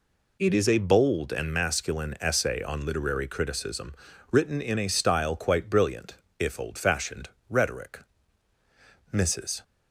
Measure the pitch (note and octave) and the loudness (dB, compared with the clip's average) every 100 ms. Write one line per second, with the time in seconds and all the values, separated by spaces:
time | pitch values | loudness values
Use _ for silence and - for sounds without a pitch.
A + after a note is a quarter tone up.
0 | _ _ _ _ F#3+ G#2+ G#2 A2+ F#2 G2+ | _ _ _ _ 2 4 4 2 6 6
1 | C#3 F2+ C#2+ A#1+ D#2+ D#2+ E2+ - - D#2+ | 6 0 -2 -4 -2 0 0 -2 -2 -4
2 | D2+ C#2+ D#2+ - - B1 - D2 D2 D#2 | -4 -4 -2 0 -2 -4 -4 -4 -4 -2
3 | C#2+ C2+ C2+ - D2+ - - A#1 - - | -2 -2 -4 -4 -4 -4 -8 -10 -12 -16
4 | - - _ C3 D3+ D3 C3+ A2 G2 - | -20 -20 _ 2 2 -4 -2 -2 0 0
5 | G2+ E2+ D#2 D#2+ - F2 G#2 G#2 E2 A#1 | 2 2 0 -2 0 0 2 2 2 -2
6 | - - _ _ D#2 - A#1+ - F#2+ D2 | -14 -20 _ _ -4 -4 -10 -2 0 0
7 | - - - _ _ A#2 A2 B1+ - - | -4 -10 -16 _ _ 0 0 -2 -14 -18
8 | _ _ _ _ _ _ _ _ - _ | _ _ _ _ _ _ _ _ -20 _
9 | _ G#2 F2+ - - - _ _ _ | _ 0 0 -2 -6 -10 _ _ _